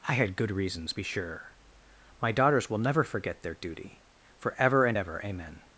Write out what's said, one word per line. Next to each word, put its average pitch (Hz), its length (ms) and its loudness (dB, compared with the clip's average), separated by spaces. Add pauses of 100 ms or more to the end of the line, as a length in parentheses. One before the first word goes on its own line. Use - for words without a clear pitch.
I 156 60 2
had 113 220 4
good 110 160 0
reasons, 92 420 -2
be 101 100 -6
sure! 85 500 -6 (680)
My 117 100 2
daughters 131 380 4
will 110 80 0
never 139 260 2
forget 92 400 -4
their 82 100 -6
duty, - 500 -10 (340)
for - 200 -4
ever 131 280 6
and 117 120 2
ever, 90 300 -2
amen! 85 360 -8 (160)